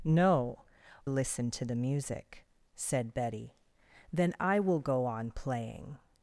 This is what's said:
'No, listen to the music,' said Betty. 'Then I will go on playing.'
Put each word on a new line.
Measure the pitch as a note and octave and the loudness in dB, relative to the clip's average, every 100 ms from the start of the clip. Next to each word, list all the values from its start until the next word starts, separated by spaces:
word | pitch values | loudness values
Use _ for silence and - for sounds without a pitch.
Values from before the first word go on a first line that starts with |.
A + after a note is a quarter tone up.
'No, | D#3 D#3+ F#3 D#3 B2 - - _ - - C#3 | 4 6 6 4 2 -6 -18 _ -20 -10 -2
listen | C3+ C3+ - A#2+ | 0 0 -2 -4
to | - | -4
the | A#2+ | -4
music,' | A#2+ B2+ C#3+ - - - - _ _ _ | -2 0 -2 -4 -8 -10 -20 _ _ _
said | - - C3+ A2+ | -10 -2 -2 -2
Betty. | B2+ A#2 A2 A2+ _ _ _ _ - - | -4 -4 -6 -12 _ _ _ _ -20 -6
'Then | E3 F3+ - | 0 0 0
I | F3+ G#3 | 2 2
will | F#3+ E3 | 4 2
go | C#3 C3 | 2 0
on | B2 A2+ A#2 | 0 -2 -6
playing.' | - C#3 B2 A2+ - C3 C#3+ _ _ | -6 -4 -4 -4 -10 -14 -16 _ _